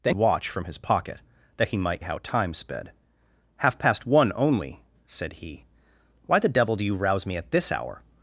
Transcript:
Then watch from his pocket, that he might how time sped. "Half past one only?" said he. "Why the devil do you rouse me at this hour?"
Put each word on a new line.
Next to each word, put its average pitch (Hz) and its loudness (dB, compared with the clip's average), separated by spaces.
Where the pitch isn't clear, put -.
Then 120 2
watch 95 2
from 90 -6
his 85 -8
pocket, - -2
that 117 0
he 110 -2
might 87 -2
how 78 -6
time 95 -2
sped. - -8
"Half - 2
past 120 0
one 131 4
only?" 113 -2
said 82 -8
he. 78 -16
"Why 175 4
the 208 2
devil 113 2
do 104 -2
you 101 0
rouse 98 0
me 92 -4
at 82 -8
this 175 2
hour?" 58 -6